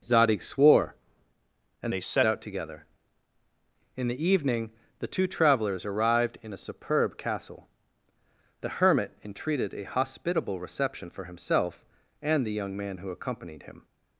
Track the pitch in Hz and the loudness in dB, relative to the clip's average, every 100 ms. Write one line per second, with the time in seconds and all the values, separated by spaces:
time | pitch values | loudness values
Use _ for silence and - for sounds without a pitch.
0 | - 117 110 104 - - 147 123 85 - | 4 4 6 2 -2 6 8 8 4 -8
1 | _ _ _ _ _ _ _ _ 117 95 | _ _ _ _ _ _ _ _ -4 -4
2 | - 139 113 107 107 95 78 76 _ _ | -2 2 2 0 -6 -6 -8 -12 _ _
3 | _ _ _ _ _ _ _ _ _ - | _ _ _ _ _ _ _ _ _ -4
4 | 123 127 170 190 139 117 113 _ _ _ | -4 0 2 2 2 -2 -4 _ _ _
5 | 120 - 185 - 156 131 107 92 104 101 | -4 0 -2 4 4 4 2 -2 -4 0
6 | 113 120 120 - 110 101 - - - 151 | 2 2 0 -4 -12 -10 -10 -12 -2 0
7 | 110 - 117 107 - 80 - _ _ _ | 0 -2 -4 -4 -6 -16 -18 _ _ _
8 | _ _ _ _ _ _ 120 - 185 143 | _ _ _ _ _ _ -8 2 4 4
9 | 101 _ 107 98 - 147 101 104 95 127 | 0 _ -14 -8 -4 -2 -2 -4 -4 -2
10 | 131 - 170 175 110 92 87 - 139 - | -4 -4 -2 -2 -2 -6 -6 -4 -4 -4
11 | 87 - 87 87 - 156 90 - _ _ | -12 -10 -10 -10 0 2 2 -4 _ _
12 | _ _ 147 156 113 104 98 98 101 92 | _ _ -2 0 0 -2 -4 -4 -6 -6
13 | 95 90 - 113 87 78 - 85 _ _ | -8 -6 -6 -6 -10 -14 -16 -18 _ _
14 | _ | _